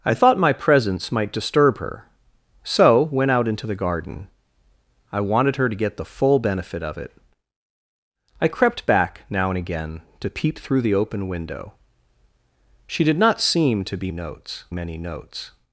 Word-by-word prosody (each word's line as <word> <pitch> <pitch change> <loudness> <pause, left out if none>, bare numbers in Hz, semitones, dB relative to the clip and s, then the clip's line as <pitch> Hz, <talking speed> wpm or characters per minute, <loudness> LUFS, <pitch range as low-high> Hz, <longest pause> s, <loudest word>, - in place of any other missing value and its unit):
I - - +2
thought 255 -3 +5
my 160 -6 +5
presence 125 -12 +2
might 110 -3 -2
disturb 135 +3 +3
her, - - -10 0.6
so 130 +7 +5
went 135 0 +2
out 120 -2 +2
into 110 0 -4
the 105 - -4
garden. 90 -4 -6 0.8
I 100 - -2
wanted 120 +7 +1
her 130 -1 +2
to 110 - -4
get 105 +1 -3
the - - -8
full 135 +1 +2
benefit 95 -6 -4
of 75 -1 -7
it. - - -11 1.3
I - - +3
crept - - 0
back - - +2
now 95 -2 -1
and 95 - -3
again 80 -2 -7 0.2
to - - -4
peep 155 0 -3
through 135 -2 -1
the 110 -4 +1
open 100 -1 -2
window. 85 -3 -9 1.1
She - - 0
did 155 -1 +2
not 225 +3 +4
seem 135 - +2
to 100 - -6
be 95 0 -6
notes 85 -3 -10
many 85 -2 -8
notes. 85 -2 -10
105 Hz, 170 wpm, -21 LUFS, 90-135 Hz, 1.3 s, thought